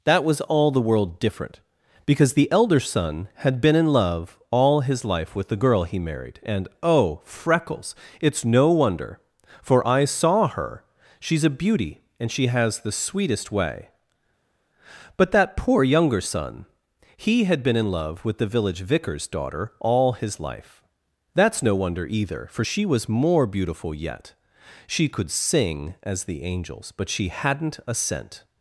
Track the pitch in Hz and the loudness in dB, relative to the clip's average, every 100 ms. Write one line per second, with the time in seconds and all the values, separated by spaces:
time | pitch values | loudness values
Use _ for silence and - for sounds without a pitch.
0 | - 165 151 147 - 151 147 131 113 110 | 4 2 2 0 0 2 4 2 2 2
1 | 95 82 110 - - - _ _ _ _ | 0 -2 -4 -2 -12 -14 _ _ _ _
2 | - 143 139 147 - 185 233 147 - 110 | 0 4 4 4 4 4 4 2 2 -2
3 | 82 76 95 - 139 127 151 160 160 135 | -2 -4 -8 -2 -2 2 4 4 4 4
4 | 92 85 85 _ _ 120 135 147 131 127 | 2 -2 -6 _ _ 2 4 4 0 -2
5 | 110 87 80 98 - 107 131 107 85 95 | -2 -2 -2 -6 -4 0 2 2 2 -4
6 | 85 69 62 - - 101 90 _ 170 156 | -4 -6 -10 -12 -4 -4 -4 _ 2 4
7 | 95 76 - - 165 165 - - - - | 2 -2 -14 -8 0 0 0 -10 -10 -16
8 | - - 151 - 117 120 151 170 123 82 | -20 -2 -2 0 2 4 6 4 2 0
9 | 58 - _ _ _ - - 127 117 131 | -8 -12 _ _ _ -20 2 4 4 2
10 | 143 - 165 202 165 - 67 - _ _ | 2 2 2 4 2 -2 -8 -10 _ _
11 | _ _ - 160 151 135 185 214 78 - | _ _ -2 2 2 2 0 0 -2 -8
12 | _ _ 113 - 127 123 117 - 107 - | _ _ -6 0 0 2 0 0 -6 -6
13 | - 196 190 101 - 101 82 50 - _ | -4 -2 -2 -2 -2 -2 -2 -4 -14 _
14 | _ _ _ _ _ _ _ _ - - | _ _ _ _ _ _ _ _ -20 -20
15 | - - 185 208 185 - - 254 135 151 | -18 0 2 4 2 0 0 2 4 4
16 | 165 104 - 87 67 57 - _ _ _ | 4 0 -2 -6 -6 -10 -20 _ _ _
17 | _ _ - 240 190 160 127 117 107 87 | _ _ 0 0 2 0 0 0 0 -2
18 | 78 85 113 104 107 117 101 87 95 156 | -6 -6 -6 -4 -2 0 -2 -4 -2 -2
19 | - 73 - 82 67 76 107 _ 113 123 | -2 -8 -8 -8 -6 -8 -10 _ -2 0
20 | 131 120 110 - 69 55 - _ _ _ | 0 -2 -8 -8 -10 -12 -18 _ _ _
21 | _ _ _ 170 214 - 120 98 90 85 | _ _ _ 0 0 2 0 0 -2 -4
22 | 80 107 101 71 62 - 113 - 208 123 | -4 -4 -4 -6 -10 -6 -4 -2 0 -2
23 | - 110 156 175 120 98 87 80 85 76 | 0 0 2 2 0 -2 -4 -6 -10 -8
24 | 78 57 - _ _ _ - - - - | -10 -10 -18 _ _ _ -20 -20 -8 -2
25 | 156 - 80 - - 160 98 73 76 - | -2 -2 -6 -4 -2 0 0 -4 -10 -10
26 | - 92 - 78 85 90 87 - - - | -8 -8 -6 -8 -6 -6 -8 -12 -16 -10
27 | 98 - 92 - 147 143 160 - - 120 | -8 -4 -6 -2 -4 -2 -6 -8 -10 -6
28 | - 76 50 - _ _ | -6 -8 -10 -20 _ _